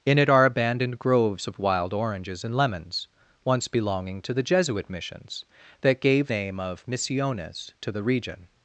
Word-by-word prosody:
In 140 +1 +5
it 145 0 +6
are 130 -1 +9
abandoned 125 -1 +1
groves 115 -7 +2
of - - -9
wild 95 -1 0
oranges 100 -4 -4
and 115 +2 -4
lemons, 95 - -1 0.4
once 130 -2 +1
belonging 95 -5 -3
to 125 - -4
the 135 +1 0
Jesuit 130 - +1
Missions, 90 -3 -9 0.4
that 130 -1 +3
gave 140 0 +4
name 100 -6 -3
of 90 -1 -7
Misiones 125 - -4
to - - -5
the 105 - -6
region. 110 -7 -2
115 Hz, 165 wpm, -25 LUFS, 95-130 Hz, 0.4 s, are